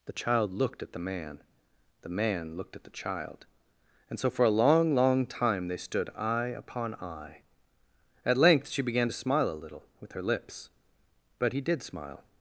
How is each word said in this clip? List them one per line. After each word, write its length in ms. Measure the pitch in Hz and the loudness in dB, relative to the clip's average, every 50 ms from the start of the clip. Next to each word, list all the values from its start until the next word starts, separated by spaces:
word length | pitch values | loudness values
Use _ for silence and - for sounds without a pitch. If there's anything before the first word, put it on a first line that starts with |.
| _ | _
The 80 | - - | -8 -8
child 400 | - - 120 120 117 110 95 92 | -4 0 2 2 2 2 0 0
looked 280 | 104 131 113 - - | -2 -2 -2 -2 -8
at 120 | - - - | -12 -10 -8
the 60 | 90 | -6
man; 440 | 87 95 95 90 80 76 73 - - _ _ _ _ _ _ _ _ _ _ _ | -4 -4 -4 -4 -6 -8 -12 -14 -18 _ _ _ _ _ _ _ _ _ _ _
the 80 | - 90 | -8 -6
man 480 | 87 95 110 110 98 87 80 80 80 | -2 0 0 0 0 -2 -4 -6 -6
looked 180 | 90 95 - - | -8 -8 -8 -12
at 80 | - _ | -18 _
the 60 | - | -14
child; 560 | - - - 101 95 87 76 80 76 _ - _ _ _ _ _ _ _ _ _ _ _ _ _ | -14 -8 -6 -6 -4 -4 -6 -8 -12 _ -20 _ _ _ _ _ _ _ _ _ _ _ _ _
and 100 | 117 107 | -6 -2
so 100 | - 127 | -2 -2
for 140 | - - 127 | 2 4 4
a 60 | 113 | 6
long, 460 | 107 110 117 139 156 165 165 160 147 | 6 6 6 6 6 6 4 4 4
long 300 | 127 127 131 131 131 127 | 4 4 4 4 2 0
time 420 | - - - 120 117 104 92 90 | -2 -2 0 0 0 2 0 -2
they 100 | 87 90 | -4 -4
stood 320 | 90 - - - 101 92 - - | -6 -6 -4 -2 -2 -2 -4 -6
eye 320 | - 107 110 117 117 120 | -6 -4 -2 -2 -2 -2
upon 480 | 123 120 113 107 - - 123 117 113 110 | -4 -6 -10 -12 -8 -6 -6 -6 -6 -6
eye.... 480 | - - 87 82 78 76 73 - - _ _ _ _ _ _ _ _ _ _ _ _ _ _ _ _ _ | -8 -10 -10 -8 -10 -12 -14 -16 -20 _ _ _ _ _ _ _ _ _ _ _ _ _ _ _ _ _
At 120 | 117 123 | 2 4
length 320 | 123 151 175 165 135 - - | 6 8 8 6 6 2 -2
she 120 | - - | -4 -2
began 280 | 131 123 117 123 120 | -2 0 2 2 2
to 60 | 120 - | 2 -2
smile 360 | - - 127 139 156 135 92 | -4 -2 0 2 2 2 0
a 40 | 80 | -2
little, 320 | 78 78 78 73 69 - _ _ _ | -4 -8 -10 -12 -14 -16 _ _ _
with 120 | 101 - - | -16 -10 -8
her 100 | 95 90 | -4 0
lips. 460 | 104 117 - - - - - - - _ _ _ _ _ _ _ _ _ _ _ _ _ | 0 0 0 -2 -10 -14 -14 -16 -18 _ _ _ _ _ _ _ _ _ _ _ _ _
But 160 | _ 123 117 | _ -2 0
he 100 | - 139 | 0 0
did 220 | 131 165 170 131 | 0 0 -2 -2
smile.... 400 | - - - 82 73 71 69 - - _ _ _ | -2 -8 -8 -8 -8 -8 -12 -14 -16 _ _ _